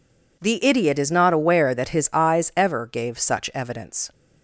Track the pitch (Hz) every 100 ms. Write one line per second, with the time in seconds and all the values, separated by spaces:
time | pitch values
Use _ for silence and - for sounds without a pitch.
0 | _ _ _ _ 202 226 269 262 165 143
1 | 143 175 180 165 156 175 139 123 127 165
2 | 143 156 160 165 160 - 190 131 117 123
3 | 120 117 - 113 - 139 123 117 90 -
4 | - _ _ _